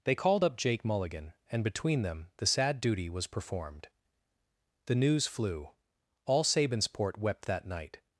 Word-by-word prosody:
They 130 - +3
called 185 +7 +4
up 165 -8 +2
Jake 115 0 0
Mulligan, 85 -7 -4 0.2
and 115 -1 -1
between 145 +4 0
them 80 -3 -6
the 115 - -6
sad 135 +6 +4
duty 105 -8 -1
was 90 +1 -4
performed. 75 -7 -8 1.0
The 125 - +1
news 140 +2 +4
flew. 85 - -5 0.6
All 140 +4 +4
Sabinsport 115 - +2
wept 105 -1 -3
that 95 -2 -3
night. 85 -5 -10
110 Hz, 155 wpm, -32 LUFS, 90-130 Hz, 1.0 s, called